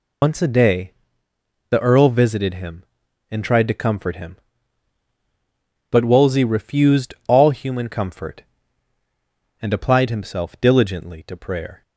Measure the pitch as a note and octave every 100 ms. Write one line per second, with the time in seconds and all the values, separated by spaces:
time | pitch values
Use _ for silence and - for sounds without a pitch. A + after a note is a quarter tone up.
0 | _ _ D3+ D3+ E3 B2 A#2 F2+ F#2+ _
1 | _ _ _ _ _ _ _ A#2 B2 B2+
2 | C#3+ A#2+ A#2+ G#2 G2 F2+ F2 E2+ _ _
3 | _ _ _ A2 - A#2+ A2+ A2 A#2 G#2
4 | F2+ F2+ F2 F2+ _ _ _ _ _ _
5 | _ _ _ _ _ _ _ _ _ A#2+
6 | A#2 B2 C#3 C3+ A#2+ A2 - C#3+ C#3+ C#3
7 | B2+ - - B2+ D3+ C#3 C3+ B2+ A#2+ -
8 | F#2+ - E2 - _ _ _ _ _ _
9 | _ _ _ _ _ _ G#2+ G2+ - B2+
10 | B2+ A2+ F#2 F#2 E2+ - B2 C3 G2+ F2+
11 | E2+ E2 - F2+ - F2+ E2+ - _